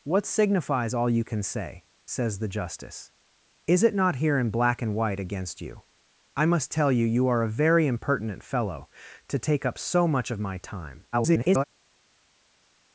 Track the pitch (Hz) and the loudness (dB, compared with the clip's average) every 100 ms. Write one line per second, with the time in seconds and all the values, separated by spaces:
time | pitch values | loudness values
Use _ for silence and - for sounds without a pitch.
0 | 143 185 - - 214 196 - 135 117 120 | 2 0 0 0 4 2 2 -2 0 2
1 | 123 117 113 107 98 113 85 90 _ _ | 2 2 0 -2 -2 -6 -6 -10 _ _
2 | - - 117 98 107 101 87 - 58 - | -10 -2 -2 -2 -4 -4 -6 -8 -14 -14
3 | - _ _ _ _ _ - 175 220 202 | -18 _ _ _ _ _ 2 4 4 2
4 | 185 135 156 143 120 110 120 120 113 107 | 0 2 2 2 2 2 2 0 -2 0
5 | 113 98 92 98 90 - 76 57 _ _ | 0 -2 -4 -6 -6 -8 -12 -12 _ _
6 | _ _ _ - 156 170 - 160 143 123 | _ _ _ 0 2 2 0 0 2 2
7 | 117 117 127 120 113 110 156 170 151 120 | 2 2 2 2 0 0 2 4 2 0
8 | - 143 110 95 - 127 104 76 - - | -2 -2 -2 -8 -4 -2 -2 -6 -12 -20
9 | - - - 135 - 147 127 - - 180 | -20 -20 -6 -4 0 0 0 -4 -2 2
10 | 170 139 - 107 104 92 - 95 78 65 | 2 0 -2 -4 -4 -4 -8 -10 -10 -14
11 | - - 185 156 - 196 277 _ _ _ | -4 0 2 2 4 2 0 _ _ _
12 | _ _ _ _ _ _ _ _ _ | _ _ _ _ _ _ _ _ _